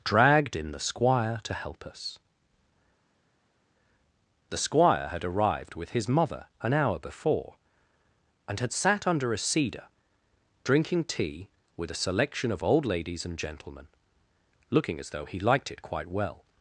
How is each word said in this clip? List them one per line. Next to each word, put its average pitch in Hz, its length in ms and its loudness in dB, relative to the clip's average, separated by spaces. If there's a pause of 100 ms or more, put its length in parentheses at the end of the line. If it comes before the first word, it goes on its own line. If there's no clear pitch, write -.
dragged 135 520 6
in 78 160 -4
the 71 80 -10
Squire 120 640 2
to - 100 -6
help - 320 -8
us. - 340 -14 (2250)
The 85 80 -6
Squire 127 520 2
had 85 140 -6
arrived 90 520 -2
with 85 160 -10
his 110 160 -2
mother 139 380 0 (160)
an 120 120 0
hour 131 260 0
before, 87 560 -4 (920)
and 101 120 -6
had 120 140 -4
sat 202 340 2
under 131 240 0
a 101 60 0
cedar, - 460 -2 (800)
drinking 160 420 2
tea 82 440 -4 (280)
with 82 140 -6
a - 100 -8
selection 110 500 0
of 87 100 -4
old 131 240 2
ladies 87 380 -4
and 85 140 -6
gentlemen, 71 480 -10 (840)
looking 92 300 0
as - 120 -12
though 76 140 -8
he 92 140 -10
liked 120 320 2
it - 100 -14
quite 80 280 -8
well. 92 340 -4 (160)